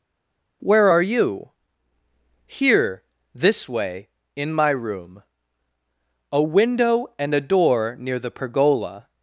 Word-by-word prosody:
Where 210 Hz, -1 st, +5 dB
are 170 Hz, -2 st, +5 dB
you?" 195 Hz, -, -2 dB, 1.0 s
"Here! 95 Hz, -, +1 dB, 0.3 s
This -, -, +2 dB
way: 95 Hz, +4 st, -6 dB, 0.3 s
in 145 Hz, +2 st, -5 dB
my 155 Hz, -1 st, +2 dB
room." 100 Hz, -8 st, -6 dB, 1.1 s
A 145 Hz, -, +2 dB
window 235 Hz, +8 st, +2 dB
and 145 Hz, +1 st, -4 dB
a 145 Hz, -, +2 dB
door 125 Hz, -9 st, +1 dB
near 125 Hz, 0 st, -5 dB
the 125 Hz, -1 st, -8 dB
pergola. 135 Hz, -5 st, -2 dB
145 Hz, 110 wpm, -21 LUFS, 115-180 Hz, 1.1 s, Where